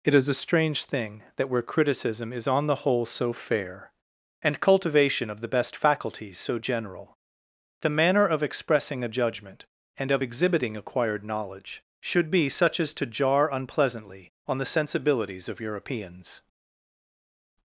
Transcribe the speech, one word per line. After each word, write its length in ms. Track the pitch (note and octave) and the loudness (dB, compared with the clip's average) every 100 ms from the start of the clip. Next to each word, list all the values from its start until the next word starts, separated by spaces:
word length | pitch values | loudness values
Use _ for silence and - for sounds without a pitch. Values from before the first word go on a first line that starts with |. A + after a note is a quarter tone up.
It 120 | - | 6
is 120 | C#3 C3 | 4 4
a 60 | |
strange 520 | C3+ - E3 D#3+ D3 | 0 2 2 2 -2
thing 360 | - C3+ A2 G#2+ - | -2 -2 -4 -10 -14
that 120 | - C3+ | -6 0
where 140 | B2 | 0
criticism 720 | - - D3 B2+ B2 G#2+ A#2 | 0 2 2 2 -2 -2 -6
is 140 | B2 B2 | -4 0
on 180 | C3 | 2
the 160 | D3+ C3+ | 2 0
whole 240 | - B2 | 2 0
so 280 | A#2 - A#2+ | 0 0 0
fair, 580 | A#2 - A2 F#2 F#2+ - _ _ _ _ _ | -2 -2 -2 -2 -10 -18 _ _ _ _ _
and 180 | D3+ D3 | -2 2
cultivation 720 | - F#3+ E3+ D3 C#3+ - A2 | 4 4 4 4 4 2 -4
of 120 | G#2+ | -6
the 60 | A2+ | -2
best 280 | B2 A#2+ | 0 0
faculties 640 | - D3 D3 A2+ - G#2 F2+ | 2 2 2 -4 -8 -10 -6
so 180 | - A#2+ | -2 -2
general, 640 | A#2 A#2+ G#2+ F#2 G2+ _ _ _ _ _ _ _ | -2 -2 -4 -12 -16 _ _ _ _ _ _ _
the 80 | D#3 | -2
manner 360 | D3+ E3+ G3 G3 | 2 4 4 4
of 160 | D#3 | 2
expressing 640 | D3 - - D3+ - C3 | 0 -4 2 2 2 -2
a 60 | A#2+ | -4
judgment 560 | A2+ A#2+ A2 G2 F#2+ - _ _ - | 0 0 -2 -14 -20 -20 _ _ -8
and 120 | C#3 | 0
of 140 | C#3 | 0
exhibiting 540 | B2+ A#2 F3+ E3 A#2+ G#2+ | 0 0 2 2 0 -6
acquired 480 | - C3 A#2 G#2+ | -4 0 0 -2
knowledge 580 | G#2 G#2+ G2+ F#2+ - - _ _ | -4 -6 -6 -12 -14 -18 _ _
should 300 | - F3+ D#3+ | 0 0 2
be 180 | F3+ C#3 | 0 2
such 300 | - E3+ - | 2 2 2
as 160 | D#3 | -2
to 120 | - B2+ | -2 -6
jar 460 | A2 C3+ C#3 D3 | 0 2 4 2
unpleasantly 760 | C3+ C3 - C3+ A2+ G#2 F#2+ F#2 _ - | -2 -4 0 0 0 -12 -18 -20 _ -6
on 120 | C3 | -2
the 80 | C3 | 0
sensibilities 840 | E3 D3+ D#3 C3+ C3 G2+ F#2 G#2 | 0 0 0 2 2 0 -6 -8
of 120 | G2 | -6
Europeans. 800 | A2 G#2 - B2 F#2 F2+ - - _ _ _ _ _ _ _ _ _ _ _ _ | -6 -8 -6 -8 -8 -12 -14 -14 _ _ _ _ _ _ _ _ _ _ _ _